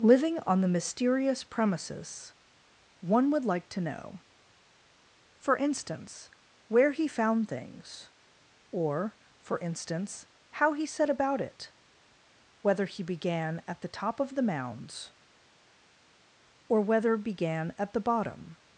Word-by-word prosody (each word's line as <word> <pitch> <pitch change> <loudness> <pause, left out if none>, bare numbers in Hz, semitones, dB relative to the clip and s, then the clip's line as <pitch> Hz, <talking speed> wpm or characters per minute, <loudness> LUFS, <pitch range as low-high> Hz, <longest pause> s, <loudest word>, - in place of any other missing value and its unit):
Living 280 +8 +8
on 185 0 +5
the 185 - +3
mysterious 250 +10 +1
premises, 215 - -3 0.7
one 225 +9 +4
would 300 -3 +2
like 180 -3 -1
to - - -6
know. 185 +4 -6 1.2
For 265 - +3
instance, 280 +1 -4 0.4
where 250 +6 +7
he 315 +2 0
found 225 -5 +1
things? - - -11 0.6
Or, 175 +2 -1 0.3
for - - -3
instance, 170 +3 -5 0.2
how 300 +1 +4
he 310 +1 -2
set 300 0 +1
about 275 -1 +2
it? - - -8 0.9
Whether 200 -2 +3
he 195 +2 -8
began 165 -2 -3
at 175 - -8
the - - -6
top 225 +7 -4
of 270 -1 -2
the 275 - +1
mounds, 140 - -4 1.5
or 225 -2 +5
whether 225 +2 +4
began 170 -6 -3
at 205 0 -4
the 235 - +1
bottom. 205 -7 -2
215 Hz, 125 wpm, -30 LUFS, 180-260 Hz, 1.5 s, Living